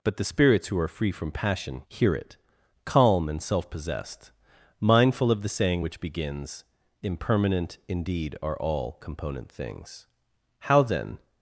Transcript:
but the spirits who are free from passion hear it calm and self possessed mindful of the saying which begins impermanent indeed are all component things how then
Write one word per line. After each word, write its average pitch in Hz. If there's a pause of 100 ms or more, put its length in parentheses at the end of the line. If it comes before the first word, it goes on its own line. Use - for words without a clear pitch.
but 98
the 101
spirits 123
who 95
are 82
free 101
from 80
passion 87
hear 98
it - (480)
calm 98
and 76
self 90
possessed 73 (480)
mindful 120
of 107
the 104
saying 90
which 82
begins 73 (380)
impermanent 98 (100)
indeed 85
are 78
all 69
component 71
things 55 (540)
how 143
then 73 (240)